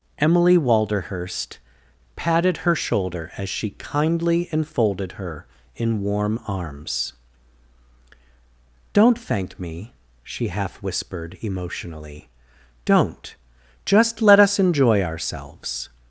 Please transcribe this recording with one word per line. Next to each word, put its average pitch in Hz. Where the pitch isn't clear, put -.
Emily 175
Walderhurst 107
patted 170
her 170
shoulder 90
as 98
she -
kindly 170
enfolded 107
her 82
in 113
warm 104
arms. 78
"Don't 226
thank 98
me," 87
she -
half 95
whispered 87
emotionally. 85
"Don't. 160
Just 220
let 202
us 202
enjoy 139
ourselves." 82